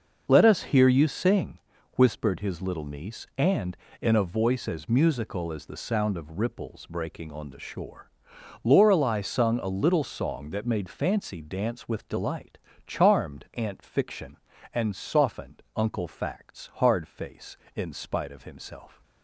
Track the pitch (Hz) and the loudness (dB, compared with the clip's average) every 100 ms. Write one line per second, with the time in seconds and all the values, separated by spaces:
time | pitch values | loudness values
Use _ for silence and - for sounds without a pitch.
0 | _ _ - 135 220 202 - 135 131 127 | _ _ 4 8 8 4 4 6 6 6
1 | 151 - 180 202 82 76 _ _ _ - | 2 2 2 2 0 -10 _ _ _ 4
2 | 123 - 110 90 101 85 92 82 73 71 | 4 4 -2 -2 -4 -4 -4 -4 -6 -8
3 | 90 - - - 156 151 90 - - - | -10 -12 -12 -2 0 0 -4 -8 -16 -4
4 | 113 110 90 107 113 127 - 82 76 120 | 0 2 2 0 0 0 -4 -6 0 2
5 | 165 123 110 92 85 78 - - - 110 | 4 2 -4 -4 -4 -6 -8 -14 -4 -2
6 | 107 90 78 80 117 - 73 - - 85 | 0 -4 -6 -4 -4 -4 -12 -12 -8 -6
7 | 82 - 78 76 73 69 - - 80 - | -6 -8 -10 -10 -10 -12 -12 -10 -10 -12
8 | - _ _ - - - 113 156 214 185 | -20 _ _ -20 -20 -6 6 8 8 6
9 | 131 107 98 - 117 117 95 95 143 175 | 2 0 -2 0 2 2 -2 0 2 2
10 | - - 82 64 76 95 120 110 95 - | -2 -4 -6 -6 -6 -6 -2 -2 -4 -4
11 | 156 208 - 87 78 92 110 120 - 110 | -2 -2 -4 -12 -8 -4 -4 -6 -8 -8
12 | _ 104 107 160 - - _ - - - | _ -4 -4 -6 -12 -20 _ -20 -16 2
13 | 185 185 82 71 - - 110 95 - - | 4 4 -2 -10 -12 -6 -6 -6 -6 -4
14 | 131 - 69 73 _ _ - 120 110 98 | -4 -10 -14 -16 _ _ -8 -2 -2 -4
15 | - 151 135 - 67 - _ - 110 - | -2 2 2 -2 -16 -18 _ -2 -2 -2
16 | 87 - 87 - - - - - 127 98 | -8 -6 -8 -8 -20 -20 -20 0 2 2
17 | 80 - 71 - - - _ - 87 73 | -4 -12 -12 -12 -20 -20 _ -8 -8 -8
18 | - 87 73 71 - 69 - 69 - _ | -6 -6 -6 -12 -16 -16 -16 -16 -18 _
19 | _ _ | _ _